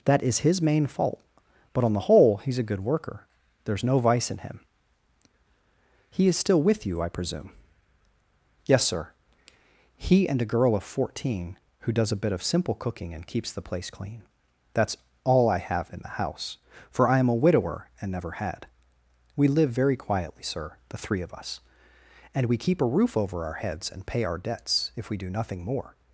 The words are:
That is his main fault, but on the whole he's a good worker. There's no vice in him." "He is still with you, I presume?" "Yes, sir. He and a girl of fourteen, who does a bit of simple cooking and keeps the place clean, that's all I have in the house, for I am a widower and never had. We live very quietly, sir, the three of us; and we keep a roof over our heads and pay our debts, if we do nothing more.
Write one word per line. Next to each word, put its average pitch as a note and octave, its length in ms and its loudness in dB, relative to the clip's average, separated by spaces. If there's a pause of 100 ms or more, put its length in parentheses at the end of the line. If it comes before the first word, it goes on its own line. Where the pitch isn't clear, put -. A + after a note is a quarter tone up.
That C#3 180 4
is B2 160 0
his F3 220 2
main D3+ 260 2
fault, - 340 -4 (520)
but B2 100 2
on A2 100 2
the G2+ 140 -2
whole D3 300 8
he's B2 200 -4
a A2+ 120 -2
good F#2+ 140 -4
worker. B2+ 440 -6 (380)
There's G2+ 180 -2
no C3 160 2
vice A#2 320 2
in - 80 -8
him." - 220 -14 (1500)
"He F#3 180 2
is F3 100 4
still F3+ 240 4
with G#3 260 2
you, E2+ 160 -2
I F2 60 -2
presume?" D#2 420 -8 (1120)
"Yes, C3 180 4
sir. - 280 -4 (840)
He F#3 320 2
and B2+ 140 0
a A2 120 -4
girl A#2+ 220 4
of G2 80 -4
fourteen, G2 760 -6 (220)
who - 100 -2
does A2 200 0
a G2+ 100 -4
bit G#2+ 100 -2
of F#2 100 -4
simple E3+ 320 -2
cooking E2+ 400 -8
and E2 140 -14
keeps - 240 -6
the G2 100 -10
place F2+ 300 -8
clean, G#2 340 -14 (500)
that's A2 220 0 (300)
all C3 240 6
I F#2 80 2
have F2 340 -4
in F2+ 80 -14
the - 180 -12
house, - 400 -6 (320)
for A#2+ 200 4
I C3 100 4
am B2+ 80 4
a A#2 140 2
widower G#2+ 480 2 (100)
and G2+ 100 -6
never F2+ 220 -6
had. - 360 -6 (680)
We C#3+ 140 4
live C#3+ 220 2
very C3 260 0
quietly, F2+ 460 -4
sir, D#2 340 -10 (120)
the - 80 -10
three F#2+ 240 -2
of E2+ 120 -10
us; - 260 -14 (720)
and C3+ 120 0
we A#2 120 2
keep F3+ 240 -2
a C3+ 60 2
roof F#3 300 0
over F#2 260 -2
our D#2 160 -8
heads E2 320 -6
and F#2 160 -12
pay A#2 160 -2
our E2+ 140 -4
debts, - 580 -6
if - 140 -10
we G#2+ 80 -4
do F#2 120 -8
nothing F#2+ 360 -6
more. B2 320 -6 (160)